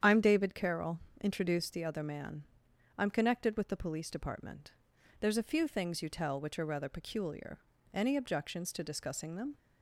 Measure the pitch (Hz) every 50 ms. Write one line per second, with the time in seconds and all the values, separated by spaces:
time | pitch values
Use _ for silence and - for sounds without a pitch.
0 | - 208 208 226 208 214 208 196 196 190 - - - 180 170 165 170 165 170 165
1 | - - - - - 202 - - 190 175 175 175 165 - - 175 165 160 156 156
2 | 151 151 147 147 147 - 156 151 147 - - - _ _ _ _ _ _ _ -
3 | 202 208 - 233 226 233 247 - - 226 214 - 202 - 190 - - 175 156 156
4 | 160 - - 156 - 135 - - - - - 143 - - - _ _ _ _ _
5 | _ - - - - 214 208 226 220 - - 311 330 285 - 208 180 175 165 -
6 | - 151 - - 170 147 139 139 151 147 - - 160 156 151 143 147 143 - 170
7 | - - - 220 196 160 147 - - - - - _ _ _ _ _ - - -
8 | 208 254 277 285 247 - 175 147 - - - 175 175 - - - 170 - 135 -
9 | - 139 139 - - 156 165 185 240 294 285 _ _ _ _ _